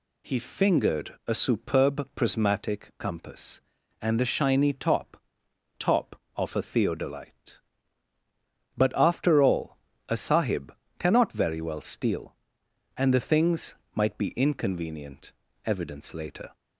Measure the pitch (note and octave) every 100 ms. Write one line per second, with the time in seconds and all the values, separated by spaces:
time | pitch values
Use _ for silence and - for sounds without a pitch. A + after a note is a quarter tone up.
0 | _ _ - B2+ - - G3+ E3 G#2 D#2
1 | - - - A2+ - A#2 - C3+ C#3 C#3
2 | C#3 - A2 A2+ G#2 G2 - G#2 - _
3 | G2+ E2+ - - - - _ _ _ _
4 | A2 A2+ B2 - C#3 C3+ C#3+ C3+ E3 A#2
5 | - - _ _ _ _ _ _ - B2
6 | - - _ - F#2+ G#2 - A#2+ G2 D#2+
7 | D#2 C#2+ C#2 _ - - _ _ _ _
8 | _ _ _ _ _ _ _ - C3 B2
9 | D#3 E3+ F3+ D3+ C#3 A2 - _ _ _
10 | - A2+ - D#3+ C3+ D2+ C#2 - _ _
11 | F3+ A#3 A#3 G#2+ F2 D#2+ D#2+ D#2 - -
12 | A#2+ F2 - _ _ _ _ _ _ -
13 | C3+ B2+ - D#3 E3 E3+ - - _ -
14 | G#2+ - G2 - C#3+ C#3 G#2+ F2 E2 D#2
15 | C#2+ C#2 - _ _ _ - F#2+ D#2+ D2
16 | - E2 D#2 - - _ _